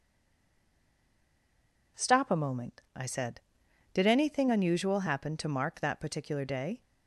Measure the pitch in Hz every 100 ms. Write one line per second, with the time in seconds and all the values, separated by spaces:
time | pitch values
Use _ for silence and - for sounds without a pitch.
0 | _ _ _ _ _ _ _ _ _ _
1 | _ _ _ _ _ _ _ _ _ -
2 | - 262 269 170 143 127 120 - _ -
3 | 127 - 120 113 _ _ _ _ _ -
4 | 196 247 302 - 262 220 180 170 190 196
5 | 185 139 147 156 160 139 147 - 151 -
6 | 151 160 - 147 135 135 143 240 _ _